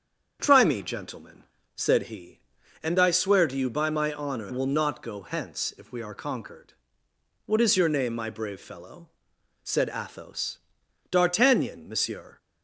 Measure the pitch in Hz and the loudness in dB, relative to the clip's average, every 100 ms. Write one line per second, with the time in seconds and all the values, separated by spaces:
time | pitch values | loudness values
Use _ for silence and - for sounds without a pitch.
0 | _ _ _ _ - 269 180 110 90 110 | _ _ _ _ 6 8 8 2 -2 -8
1 | 92 85 80 - _ _ _ - - 123 | -8 -14 -16 -20 _ _ _ -4 2 2
2 | 101 107 87 107 _ _ _ - 160 175 | 2 -12 -14 -20 _ _ _ -10 -2 2
3 | 180 170 190 202 156 135 131 123 156 156 | 2 2 2 4 4 2 -2 0 0 0
4 | 151 147 143 127 101 127 135 143 151 - | -2 -2 -4 -4 -4 -2 0 2 0 -2
5 | 120 104 95 160 98 - - - 98 120 | -8 -8 -6 -6 -6 -8 -8 -8 -12 -8
6 | 110 104 151 123 104 82 76 _ _ _ | -8 -8 -6 -6 -8 -16 -20 _ _ _
7 | _ _ _ _ - 214 226 185 165 147 | _ _ _ _ -2 2 4 4 4 2
8 | 123 117 110 107 107 98 - 90 90 139 | 0 -2 -6 -4 -6 -6 -12 -14 -14 -16
9 | 170 _ _ _ _ _ - 151 131 113 | -20 _ _ _ _ _ -4 0 0 -4
10 | 104 - 85 - - - _ _ _ _ | -8 -12 -12 -8 -8 -8 _ _ _ _
11 | _ 180 175 180 262 233 120 85 82 110 | _ 2 2 4 4 4 2 -6 -8 -6
12 | - 95 87 - _ _ | -4 -6 -10 -20 _ _